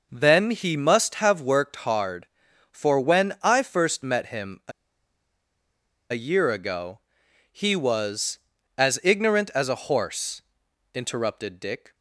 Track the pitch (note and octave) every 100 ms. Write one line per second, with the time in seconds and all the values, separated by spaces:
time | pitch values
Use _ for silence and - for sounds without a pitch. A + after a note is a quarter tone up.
0 | _ B2 D3 E3 A3 A3+ F3+ D3+ D3 G#3+
1 | - - G#3+ F#3 C3 C#3 C#3+ - B2+ A2
2 | F#2+ F2+ - _ _ _ _ - D3 C#3
3 | C3 F3 G3 - F#3+ B3+ C4 F3+ E3 -
4 | C3 A#2+ A#2 A2+ G2 F#2+ - - _ _
5 | _ _ _ _ _ _ _ _ _ _
6 | _ A#2+ B2 F#3+ D3+ G#2+ F#2+ F2+ F2+ G2+
7 | _ _ _ _ _ - G#3 G3 B2+ A2
8 | G#2 G#2+ - - _ _ _ - C3+ B2+
9 | F3+ G3+ A3 G#3 G3+ C3+ C3+ B2 - C3+
10 | F2+ - - - _ _ _ _ _ B2+
11 | B2 B2 A2 - G#2 F2+ G2 A#2+ _ _